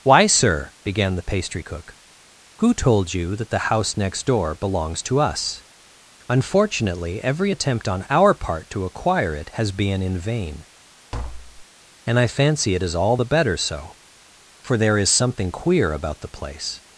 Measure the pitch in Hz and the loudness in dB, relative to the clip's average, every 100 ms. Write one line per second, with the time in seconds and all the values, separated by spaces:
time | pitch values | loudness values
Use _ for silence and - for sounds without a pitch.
0 | 135 139 208 - 117 76 69 - 104 98 | 8 6 6 4 4 2 -4 -8 -4 0
1 | 95 90 - 98 - 92 - 76 - - | 0 0 -2 -4 -4 -10 -10 -12 -14 -20
2 | - - - - - - 233 - 131 107 | -20 -20 -20 -20 -20 0 2 4 4 4
3 | 92 92 85 101 113 117 - 110 104 - | 2 -2 -4 -4 -4 -2 0 0 0 -2
4 | 98 - - 120 80 - 101 95 80 82 | -2 -2 0 0 0 -2 -2 -2 -2 -6
5 | - 131 147 - - - - - - - | -2 0 0 -2 -6 -10 -18 -20 -20 -20
6 | - - - 127 - 190 214 - 104 87 | -20 -20 0 0 2 2 2 0 -2 -2
7 | 85 95 127 147 202 190 - 117 - 95 | -6 -4 -4 -2 -2 0 -2 -2 -2 -4
8 | 90 147 202 175 - 82 - 101 92 - | 0 4 4 4 -2 -6 -6 -6 -6 -2
9 | 175 185 95 76 73 - 107 95 101 95 | 0 0 0 -4 -8 -4 -4 0 -2 0
10 | 92 92 92 120 85 73 - - - - | -2 -2 -4 -4 -6 -10 -16 -20 -20 -20
11 | - - - - - - - - - - | -14 -10 -8 -10 -16 -20 -20 -20 -20 -10
12 | - 120 120 - 143 151 - 92 92 82 | 0 2 2 2 2 2 0 0 0 0
13 | 98 120 127 151 139 85 - 73 76 - | 2 2 2 2 2 0 -4 -6 -12 -20
14 | - - - - - - - 120 107 104 | -20 -20 -20 -20 -20 -20 -2 2 4 4
15 | 98 - 123 - 92 - 170 180 92 73 | 4 2 0 -2 -6 -2 0 2 2 -2
16 | 78 - - - 76 73 - - - | -6 -8 -12 -10 -12 -8 -10 -12 -18